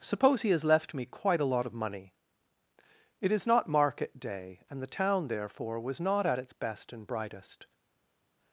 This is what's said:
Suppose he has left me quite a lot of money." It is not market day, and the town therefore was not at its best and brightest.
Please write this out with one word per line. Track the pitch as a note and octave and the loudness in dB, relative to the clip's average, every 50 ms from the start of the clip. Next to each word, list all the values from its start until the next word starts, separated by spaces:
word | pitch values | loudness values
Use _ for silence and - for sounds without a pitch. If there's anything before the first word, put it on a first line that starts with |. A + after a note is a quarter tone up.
Suppose | - - - - - C4 C#4+ G#3+ | -2 -4 0 6 6 6 6 4
he | - G#3+ | 2 2
has | F3+ D#3 D#3+ | 2 4 6
left | D3+ D#3 D#3 - - - | 6 6 6 4 -2 -6
me | C#3 B2 | -6 -6
quite | - - - - G3 F3 D#3+ | -6 -10 -2 0 2 2 4
a | D3 | 2
lot | C3 B2+ B2 B2 | 2 2 0 0
of | B2 G#2 | -2 -4
money." | A#2 A2 G#2 G2+ G2 F#2+ F#2+ _ _ _ _ _ _ _ _ _ _ _ _ _ _ _ _ _ _ _ _ _ _ | -4 -4 -4 -6 -8 -12 -14 _ _ _ _ _ _ _ _ _ _ _ _ _ _ _ _ _ _ _ _ _ _
It | - F#3 | 0 0
is | G#3+ G3+ - | 0 2 2
not | A3+ A#3 A#3+ - - | 4 2 2 2 2
market | D3+ D3+ D3 C#3+ - - D3 - _ A2 | 4 4 4 4 2 -2 -6 -6 _ -8
day, | - A#2 G2+ F#2+ F#2 F#2 F#2 - - _ | -8 -6 -6 -6 -8 -12 -14 -16 -14 _
and | D3 C3+ | -8 -8
the | C3 | -8
town | B2+ - - F#3+ G3 G3+ F#3+ E3 | -8 -4 -2 0 0 2 0 0
therefore | B2 A#2 G#2+ G#2 G#2 - - B2 A2+ A2+ A#2 | -2 -2 -4 -4 -6 -8 -8 -6 -4 -4 -4
was | A2+ C3 C3+ D#3 | -4 -6 -6 -2
not | E3+ F#3+ G3+ G3+ G3 | -2 0 0 0 2
at | E3 B2+ | 0 0
its | B2+ B2+ - - | -2 -4 -10 -8
best | _ - A2+ G#2+ - - - - | _ -6 -6 -6 -8 -12 -14 -12
and | A2+ G#2+ | -14 -8
brightest. | - B2 A2 A2 G#2 - G2 F#2 - - _ - _ _ _ _ _ _ _ _ _ _ _ _ _ _ _ _ _ | -6 -4 -4 -4 -6 -8 -12 -14 -14 -16 _ -16 _ _ _ _ _ _ _ _ _ _ _ _ _ _ _ _ _